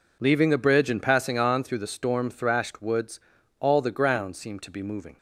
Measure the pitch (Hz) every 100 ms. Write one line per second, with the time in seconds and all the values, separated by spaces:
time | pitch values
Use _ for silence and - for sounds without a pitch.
0 | _ _ 127 147 160 143 139 139 131 113
1 | - 131 - 120 120 127 131 117 101 -
2 | 123 123 123 - 120 120 117 - 107 113
3 | 117 - _ _ _ _ 139 147 123 120
4 | 139 123 95 87 117 101 - 95 98 104
5 | 87 71